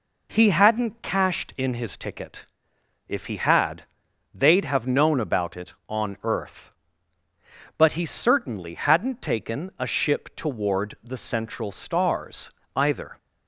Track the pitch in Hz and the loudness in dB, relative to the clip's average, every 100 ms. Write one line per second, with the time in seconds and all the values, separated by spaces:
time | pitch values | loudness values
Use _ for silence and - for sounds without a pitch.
0 | _ _ _ 214 226 165 208 226 240 - | _ _ _ 4 4 8 6 6 -4 -4
1 | - 196 185 170 - - 131 120 113 - | -4 0 0 0 -8 -4 -2 -2 -4 -4
2 | 107 - 82 - - _ _ _ _ _ | -8 -8 -12 -12 -20 _ _ _ _ _
3 | - 98 - 107 - 160 85 82 - _ | -6 -6 -4 -2 2 2 2 -6 -16 _
4 | _ _ _ 92 135 185 151 135 120 127 | _ _ _ 2 4 4 2 -2 2 2
5 | 156 143 98 92 87 90 90 - - 107 | 4 2 2 0 0 -6 -12 -16 -6 -4
6 | 104 - 113 98 - - - _ _ _ | -4 -4 -2 -2 -4 -16 -20 _ _ _
7 | _ _ _ _ _ - - - 156 160 | _ _ _ _ _ -20 -20 4 4 4
8 | 170 - 233 269 - 104 85 85 - 165 | -6 -2 2 2 0 -6 -6 -4 2 2
9 | 233 - - 113 - 120 185 - 127 - | 2 -6 -2 -2 -2 -6 -6 -6 -4 -2
10 | - 143 - - 156 120 104 95 104 - | 0 0 -2 -6 -6 -2 0 0 -2 -8
11 | 120 127 - 120 113 - 104 - - 170 | -10 -8 -2 -2 -4 -6 -6 -6 -4 0
12 | 185 87 - - - _ _ 135 147 110 | 0 -2 -6 -12 -12 _ _ 0 0 0
13 | 76 - _ _ | -6 -12 _ _